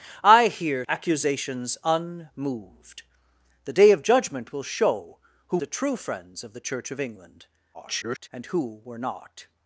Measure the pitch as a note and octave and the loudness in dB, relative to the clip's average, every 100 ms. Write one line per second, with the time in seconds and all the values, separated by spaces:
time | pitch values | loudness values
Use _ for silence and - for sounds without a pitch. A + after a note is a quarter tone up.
0 | - - G3 A3+ A3+ - D#3+ C3 B2+ D#3+ | -20 0 6 8 6 0 -4 -2 -4 -4
1 | F3+ D3+ D3 C#3 - B2+ B2 - D#3+ E3 | -2 0 0 -2 -6 -6 -6 -4 0 0
2 | E3+ F3 D#3 - C#3 A#2+ F#2 - - - | -2 -12 -16 -8 -8 -8 -12 -20 -20 -20
3 | _ _ _ _ _ _ - C#3 G#3 F#3 | _ _ _ _ _ _ -4 8 8 8
4 | - B3+ - C3+ A2+ C#3+ C3 - G3+ G#2+ | 4 2 2 -8 -8 -10 -8 0 2 0
5 | E2+ - _ _ _ F3+ C#3+ - C#4+ B3 | -6 -20 _ _ _ -4 -4 -4 -4 -4
6 | - G2+ F2+ F2+ A#2 A2 - B2+ - C3 | -6 -10 -10 -14 -14 -12 -8 -8 -8 -6
7 | C3 G#2 F2+ F2 - _ _ E2 - - | -8 -8 -20 -20 -20 _ _ -20 -10 -8
8 | A2+ B2+ - - - F3+ B2 G#2+ A#2 A#2 | -6 -10 -10 -16 -6 -4 -4 -10 -14 -8
9 | B2 F#2 - - - _ | -8 -8 -16 -20 -20 _